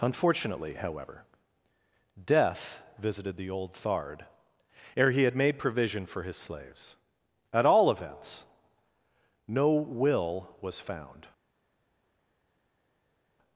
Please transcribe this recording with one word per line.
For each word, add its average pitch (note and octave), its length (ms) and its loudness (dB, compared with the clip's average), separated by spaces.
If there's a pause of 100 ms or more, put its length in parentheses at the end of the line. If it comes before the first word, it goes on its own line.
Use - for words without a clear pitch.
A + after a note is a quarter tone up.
Unfortunately, A2+ 720 0
however, D#2 520 -8 (960)
death C3+ 580 2 (180)
visited G2 380 -4
the F#2 140 -6
old F#2+ 220 -6
thard, D2+ 520 -4 (720)
ere B2+ 160 6
he C3+ 120 4
had B2 120 2
made C#3 240 2
provision A2 480 0
for F2+ 160 -8
his F2+ 140 -8
slaves. - 600 -14 (560)
At A#2 120 4
all F3+ 260 8
events, E2 540 -8 (1000)
no C#3 260 4
will A#2+ 880 0
was F#2 180 -8
found. D2+ 480 -12 (2250)